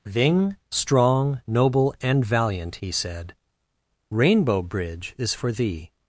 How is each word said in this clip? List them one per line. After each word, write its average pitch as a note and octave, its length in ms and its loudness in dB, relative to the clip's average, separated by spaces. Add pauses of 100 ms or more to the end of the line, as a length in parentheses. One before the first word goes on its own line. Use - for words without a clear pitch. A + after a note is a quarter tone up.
"'Ving, D#3+ 500 2 (160)
strong, C3 720 2
noble, C3+ 560 2
and C3 240 2
valiant,' G2+ 520 -2
he F#2+ 160 -8
said, E2+ 440 -8 (720)
'Rainbow B2 520 4
Bridge F2 560 -6
is B2 160 -4
for A#2+ 180 -4
thee. G2 400 -4 (160)